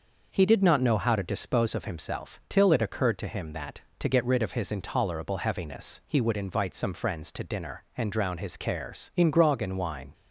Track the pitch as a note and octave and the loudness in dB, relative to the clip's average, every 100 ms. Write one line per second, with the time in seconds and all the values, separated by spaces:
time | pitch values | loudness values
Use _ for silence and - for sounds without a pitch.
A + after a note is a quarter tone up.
0 | _ _ _ - F#3+ A3 F#3 C#3+ B2 G#2+ | _ _ _ 2 4 6 6 6 4 4
1 | A#2+ A2 F2+ G#2+ - B2 A#2 G#2+ - F2 | 2 0 0 -4 0 0 2 0 -4 -6
2 | - - - - _ - G3+ C3 A2 - | -4 -6 -8 -18 _ 4 6 4 2 2
3 | B2+ G#2+ F#2 G2+ D#2+ D#2 C#2+ - _ _ | 0 0 -6 -6 -6 -8 -10 -12 _ _
4 | B2+ B2+ A#2+ B2+ A2+ A#2+ G2 G#2 - C3 | 0 2 2 0 0 -2 -2 -4 -2 -2
5 | G2+ D#2+ D#2+ F#2+ G#2+ G#2 D#2 - - - | 0 -2 -4 -2 -2 -2 -6 -8 -8 -10
6 | _ C#3+ A#2 G2+ G2 G#2+ F#2+ - A2 F2+ | _ 0 0 0 -2 -2 -2 -2 -4 -2
7 | A2 E2 F2 - F#2 G2+ D#2+ - _ - | -4 -4 -6 -8 -6 -6 -6 -12 _ -4
8 | A2 G#2+ G2 E2 F#2 - - E2+ C#2 - | -2 0 -2 -2 -6 -4 -4 -4 -6 -10
9 | - - E3+ D#3 D#3+ B2 F#2+ F#2+ F2 D2+ | -6 2 4 6 4 2 -2 -2 -2 -4
10 | C#2 - _ | -12 -18 _